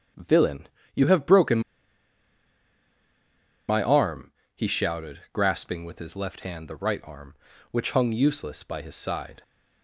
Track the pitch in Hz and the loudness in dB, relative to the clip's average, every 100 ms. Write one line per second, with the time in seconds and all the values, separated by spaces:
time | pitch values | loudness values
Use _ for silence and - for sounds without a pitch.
0 | _ - 87 165 92 71 - _ _ - | _ -20 4 4 4 0 -14 _ _ 0
1 | 147 185 - 196 165 113 - _ _ _ | 4 4 6 6 6 0 -2 _ _ _
2 | _ _ _ _ _ _ _ _ _ _ | _ _ _ _ _ _ _ _ _ _
3 | _ _ _ _ _ _ - 107 104 143 | _ _ _ _ _ _ 0 0 4 4
4 | 98 71 - _ _ _ 104 - 90 82 | 2 -4 -14 _ _ _ -4 -2 -2 -4
5 | 80 71 - - 98 87 - 85 85 85 | -8 -14 -10 0 0 0 -6 -8 -8 -10
6 | 80 98 98 - 95 85 80 78 107 104 | -12 -8 -8 -8 -10 -10 -12 -6 -4 -4
7 | - 71 71 - _ - _ 120 - 131 | -8 -16 -16 -20 _ -20 _ -6 -2 0
8 | 123 113 143 147 76 - - 78 78 - | 0 2 0 0 -8 -10 -10 -10 -8 -8
9 | - 82 69 - _ _ _ _ | -4 -6 -8 -16 _ _ _ _